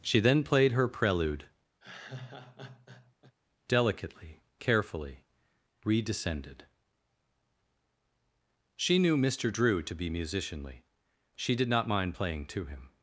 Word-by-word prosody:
She 115 Hz, -, +4 dB
then 130 Hz, +7 st, +5 dB
played 135 Hz, -2 st, +5 dB
her 125 Hz, +1 st, +3 dB
prelude, 85 Hz, -11 st, -1 dB, 2.2 s
delicately, 100 Hz, -9 st, -1 dB, 0.2 s
carefully, 70 Hz, -4 st, -1 dB, 0.6 s
redescended. 105 Hz, -11 st, -2 dB, 2.1 s
She 180 Hz, +1 st, +3 dB
knew 170 Hz, -4 st, +4 dB
Mister 130 Hz, -2 st, +1 dB
Drew 110 Hz, -5 st, +2 dB
to 80 Hz, -, -8 dB
be 85 Hz, 0 st, -5 dB
musicianly; 80 Hz, -6 st, -6 dB, 0.5 s
she 125 Hz, -, -1 dB
did 125 Hz, 0 st, 0 dB
not 115 Hz, -1 st, +2 dB
mind 95 Hz, -5 st, -1 dB
playing 80 Hz, -7 st, -5 dB
to 95 Hz, +4 st, -7 dB
him. 70 Hz, -2 st, -16 dB
100 Hz, 100 wpm, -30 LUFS, 80-120 Hz, 2.2 s, then